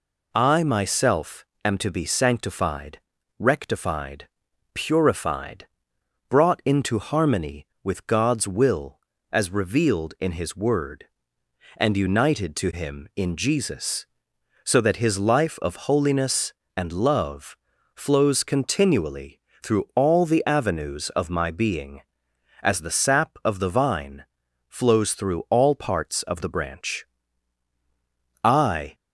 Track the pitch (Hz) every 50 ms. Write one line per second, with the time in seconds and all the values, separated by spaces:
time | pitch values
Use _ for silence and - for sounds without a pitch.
0 | _ _ _ _ _ _ _ 113 120 135 151 170 170 151 120 104 98 - - -
1 | - 123 101 80 - - - - - _ _ _ _ 104 101 98 - 104 82 92
2 | 78 - - - 131 123 123 110 - 98 - - 95 82 73 71 73 76 - -
3 | _ _ _ _ _ _ _ _ 95 123 147 - - - 110 - - 92 80 76
4 | 71 67 69 71 - _ _ _ _ _ _ _ _ _ _ - - - 156 165
5 | 156 139 - - - 85 73 69 69 - - - - _ _ _ _ _ _ _
6 | _ _ _ _ _ _ 123 139 160 175 170 - _ - 139 143 131 - 117 101
7 | - - - 156 160 151 117 92 78 71 71 73 - _ _ _ _ 98 92 -
8 | _ - 117 110 110 120 123 113 - 101 90 101 135 135 101 76 71 69 _ _
9 | _ _ _ _ _ _ - 107 104 87 92 104 95 87 107 147 170 147 104 82
10 | 80 80 - _ 90 92 85 85 85 78 - 90 101 120 117 90 71 69 76 -
11 | - _ _ _ _ _ _ _ _ _ _ _ _ - - - - 107 104 98
12 | 95 90 95 110 131 156 151 - 101 80 76 - - 90 82 87 82 71 71 71
13 | 73 - _ - 95 87 85 85 92 131 156 143 - - - - - - - -
14 | - _ _ _ _ _ _ _ _ _ _ _ _ - - 131 107 110 92 87
15 | 120 113 95 98 98 110 120 139 160 156 - - - 87 - - - - 143 147
16 | 143 143 139 139 131 131 - - - - _ _ _ _ _ 92 90 82 82 90
17 | 110 139 147 120 82 71 71 71 - - - _ _ _ _ _ _ _ _ -
18 | - - 143 139 143 143 135 - - - 156 139 127 - - - 196 196 156 104
19 | 78 73 69 69 69 69 - _ _ _ _ _ - - 113 98 - _ _ 127
20 | 135 151 165 175 180 156 160 160 - - 147 151 123 104 85 78 73 71 71 76
21 | - - - - 90 82 90 85 85 85 82 80 113 110 92 73 69 69 71 71
22 | _ _ _ _ _ _ _ _ _ _ _ - - 98 101 82 78 82 - -
23 | - 135 135 143 160 - _ - _ 113 101 92 98 92 87 123 139 139 104 78
24 | 71 69 69 69 - _ _ _ _ _ _ _ _ _ - - 131 120 113 110
25 | 107 - - - 101 95 87 85 - _ 113 120 131 143 143 _ - - 95 82
26 | 78 _ - - - - 95 - - 82 - 85 76 67 65 - - - - -
27 | - _ _ _ _ _ _ _ _ _ _ _ _ _ _ _ _ _ _ _
28 | _ _ _ _ _ _ _ _ - 113 131 151 147 113 85 78 71 71 - _
29 | _ _